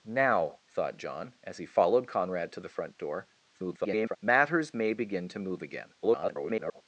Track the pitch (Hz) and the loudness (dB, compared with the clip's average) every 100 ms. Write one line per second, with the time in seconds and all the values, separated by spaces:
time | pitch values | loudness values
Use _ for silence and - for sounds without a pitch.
0 | 110 123 135 104 78 - _ - 76 - | -2 2 4 4 2 -4 _ -2 -2 -4
1 | 85 71 139 _ - - 85 - 90 120 | -10 -8 -10 _ -14 -12 0 4 6 4
2 | 123 - 92 92 85 - 90 - 80 - | 2 -2 -2 -2 -4 -8 -8 -8 -8 -8
3 | 73 80 - _ _ _ 92 82 101 107 | -6 -6 -8 _ _ _ -6 -4 -2 0
4 | 110 - 107 127 143 165 151 117 110 110 | -2 -2 4 4 4 2 0 0 0 0
5 | 107 95 90 104 95 90 78 67 - _ | -2 -4 -4 -6 -6 -6 -8 -12 -14 _
6 | 98 120 - - 71 - - - | 2 2 0 -4 -4 -2 -4 -8